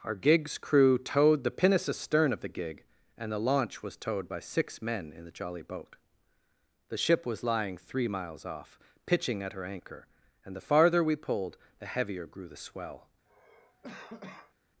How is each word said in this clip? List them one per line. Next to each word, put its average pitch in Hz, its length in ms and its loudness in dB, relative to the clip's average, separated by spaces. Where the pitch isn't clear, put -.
Our 107 120 -4
gig's 147 420 4
crew 135 400 6
towed 143 460 4
the 123 80 0
pinnace 196 360 4
astern 147 460 2
of 101 80 -4
the 98 80 -6
gig, 85 360 -6
and 110 160 -6
the 107 80 -2
launch 123 440 0
was 101 140 -8
towed 101 300 -4
by 90 120 -6
six - 420 -4
men 101 320 -6
in 82 120 -14
the 85 120 -14
jolly 90 240 -6
boat. 85 340 -10
The 113 80 -6
ship 170 280 2
was 113 180 -4
lying 107 340 0
three 127 300 -2
miles 90 360 -6
off, 78 360 -10
pitching 113 380 0
at 95 100 -6
her 95 100 -8
anchor, 90 440 -10
and 95 120 -12
the - 120 -12
farther 165 360 4
we 156 120 2
pulled, 101 420 -4
the 104 80 -12
heavier 98 400 -4
grew 90 220 -12
the 76 100 -16
swell. - 540 -12